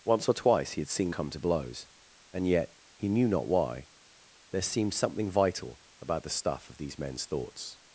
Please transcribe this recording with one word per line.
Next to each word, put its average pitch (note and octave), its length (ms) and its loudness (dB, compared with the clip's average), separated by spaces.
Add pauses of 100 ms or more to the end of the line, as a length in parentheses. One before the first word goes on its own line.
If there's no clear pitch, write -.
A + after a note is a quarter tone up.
Once A2+ 240 4
or B2 60 4
twice G2+ 380 4
he E2 100 -4
had D2 80 -4
seen F2+ 220 0
come D#2+ 200 -2
to D2 100 -8
blows. D2+ 480 -2 (460)
And F#2 120 0
yet, F2 320 2 (180)
he G#2 120 -4
knew A#2 200 4
not D#2 200 0
why, C2 400 0 (640)
there F#2+ 100 -2
seemed G#2 320 -2
something G2+ 360 -2
vital F#2 500 2 (220)
about E2 220 -4
the D2+ 60 -10
stuff - 420 -6
of - 80 -18
these C#2+ 200 -10
men's C2 280 -8
thoughts. - 520 -8 (160)